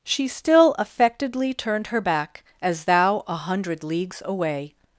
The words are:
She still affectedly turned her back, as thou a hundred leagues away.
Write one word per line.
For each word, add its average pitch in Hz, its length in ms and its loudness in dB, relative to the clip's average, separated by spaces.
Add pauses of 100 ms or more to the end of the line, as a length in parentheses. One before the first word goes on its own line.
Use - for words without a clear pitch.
She - 240 -4
still 320 520 6
affectedly 254 720 0
turned 214 340 -4
her 233 140 -4
back, 160 420 -2 (200)
as 170 240 -2
thou 185 460 4
a 165 80 -4
hundred 170 480 -4
leagues 170 400 -6
away. 156 500 -4 (240)